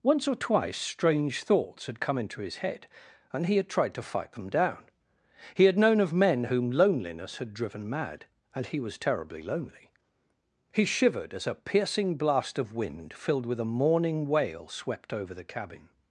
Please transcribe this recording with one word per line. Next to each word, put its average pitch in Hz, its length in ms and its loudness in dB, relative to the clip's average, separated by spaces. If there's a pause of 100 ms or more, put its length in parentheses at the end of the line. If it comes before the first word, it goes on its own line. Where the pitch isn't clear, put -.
Once 294 240 4
or 262 80 0
twice - 440 0
strange 151 640 0
thoughts 135 420 2
had 117 140 -10
come 139 180 0
into 107 240 -6
his 92 160 -6
head, - 300 -6 (440)
and 147 140 -2
he 202 120 2
had 190 120 0
tried 135 240 0
to - 80 -8
fight - 300 -6
them 98 180 -10
down. 147 360 0 (720)
He 185 100 8
had 185 120 6
known 214 220 6
of 185 120 2
men 165 340 4
whom 123 260 0
loneliness 117 680 0
had 113 160 -8
driven 107 360 -6
mad 120 360 -6 (280)
and 127 140 -6
he 147 140 -4
was 110 160 -8
terribly 80 440 -4
lonely. 123 500 -8 (840)
He 214 100 2
shivered 127 500 0
as 95 140 -6
a 113 80 -2
piercing 196 600 0
blast 143 420 0
of 113 140 -4
wind 80 400 -6
filled 135 320 -2
with 117 160 -2
a 113 40 -2
mourning 156 600 2
wail 107 400 0
swept - 460 -8
over 98 200 -6
the 87 120 -12
cabin. 82 460 -12 (200)